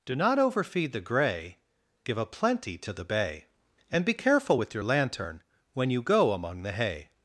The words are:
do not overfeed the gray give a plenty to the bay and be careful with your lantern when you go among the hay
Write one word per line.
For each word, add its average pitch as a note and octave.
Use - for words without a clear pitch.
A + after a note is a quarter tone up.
do B2+
not A3+
overfeed F3+
the A#2
gray F#2
give A#2
a A2
plenty A3+
to -
the F#2
bay F2
and E3+
be A3
careful C4
with A2
your G#2
lantern A2
when C3
you B2
go F#3
among F2
the G2
hay F#2